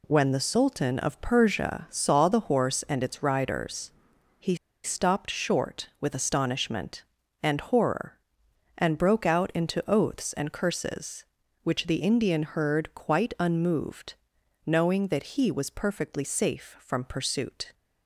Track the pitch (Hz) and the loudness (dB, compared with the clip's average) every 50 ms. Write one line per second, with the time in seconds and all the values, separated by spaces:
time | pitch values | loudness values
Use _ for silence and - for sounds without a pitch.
0 | - - 147 151 139 135 131 135 - - - 226 269 277 - - 143 123 131 - | 0 4 4 4 4 4 2 0 0 0 2 2 2 2 2 0 -2 0 0 0
1 | - 147 - _ - - 240 240 233 208 190 - 71 - - - - - - - | -2 -4 -4 _ -2 2 6 6 6 6 4 0 -2 -4 -4 -6 -10 -10 -6 -4
2 | - - 151 143 156 180 220 226 208 - 147 135 127 131 131 - - - 139 127 | 0 4 4 6 6 6 4 2 2 2 2 2 2 0 -2 -4 -4 -2 -2 -2
3 | 127 123 - - - 143 135 135 135 - - 62 58 - - - - - _ _ | -2 -4 -4 -2 -2 0 0 0 0 -2 -2 -4 -4 -6 -10 -12 -12 -14 _ _
4 | _ _ _ _ _ _ _ _ - - 180 165 _ _ _ _ - - - - | _ _ _ _ _ _ _ _ -4 -4 -4 -4 _ _ _ _ -8 -8 -4 0
5 | - 180 185 202 - - - - - - 202 139 - - - - - - _ _ | 2 2 2 0 -2 -8 -8 -6 -2 0 0 0 0 -2 -8 -14 -14 -14 _ _
6 | - 147 - 131 - - - 139 135 127 127 - - - 117 104 71 - - - | -6 -6 -4 -4 -4 -2 0 0 0 0 -2 -4 -4 -4 -4 -6 -6 -8 -12 -18
7 | - _ _ _ _ _ _ _ - 151 143 147 - - - 240 196 131 90 - | -20 _ _ _ _ _ _ _ -2 -2 -2 -2 -2 2 2 4 4 4 0 -2
8 | - - - _ _ _ _ _ _ _ _ _ _ _ _ - 175 165 156 151 | -6 -12 -14 _ _ _ _ _ _ _ _ _ _ _ _ -2 0 0 2 2
9 | 175 185 220 220 - 170 160 175 180 - - 175 165 160 - 175 - - 196 220 | 4 4 4 4 2 2 2 2 0 0 -2 -2 -2 -2 -2 -4 0 2 4 4
10 | 170 - - - - - - - 147 156 - - - 175 - - - - - - | 4 2 -2 -6 -10 -8 -6 -4 -6 -6 -4 -2 -2 -2 -2 -2 -4 -6 -6 -6
11 | 151 - - - - _ _ _ _ _ _ _ _ 165 160 - - 170 165 - | -10 -12 -14 -16 -20 _ _ _ _ _ _ _ _ -2 -2 -2 0 -2 -2 0
12 | - 196 226 240 220 190 165 156 160 - - 165 151 147 147 160 160 - _ - | 2 2 4 4 4 2 2 0 -2 -2 -2 -2 0 2 0 0 -2 -4 _ -10
13 | - - 151 165 220 - - - 175 170 170 165 170 180 170 139 - - - - | -2 0 0 2 0 -2 -2 -2 0 2 2 2 2 2 2 0 -2 -4 -10 -12
14 | - - - _ _ _ _ _ _ _ _ _ _ 151 160 165 165 175 185 196 | -16 -18 -18 _ _ _ _ _ _ _ _ _ _ 0 2 4 4 4 2 0
15 | 196 185 - 175 - - - - 269 202 143 135 139 - _ - - 202 202 - | 0 0 -2 -4 -4 -4 -2 0 0 2 0 -2 -4 -4 _ -4 -4 -4 -2 -2
16 | 156 - - 147 139 - - - 220 175 - - - - - - - - 139 127 | -8 -6 -4 -6 -4 -4 -2 0 0 0 0 -4 -12 -20 -20 -20 -8 -4 -4 -4
17 | 127 _ - 139 - - - 147 - - _ _ - - - _ _ _ _ _ | -4 _ -8 -6 -4 -4 -4 -4 -6 -6 _ _ -14 -14 -14 _ _ _ _ _
18 | _ | _